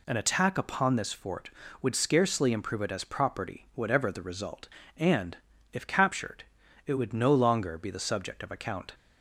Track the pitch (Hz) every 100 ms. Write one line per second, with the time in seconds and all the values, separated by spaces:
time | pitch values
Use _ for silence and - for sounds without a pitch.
0 | - 117 - - 190 185 - - 131 123
1 | 101 - 101 87 - - - - 131 -
2 | - 151 190 - 135 110 - 110 101 92
3 | - - 131 - 92 - - - 110 135
4 | 120 92 90 90 95 - - - - -
5 | 165 135 87 - _ - _ 123 - -
6 | 190 - - - - _ _ - - 131
7 | 110 110 123 143 120 117 90 82 95 95
8 | - 107 - - - 98 - 95 - -
9 | _ _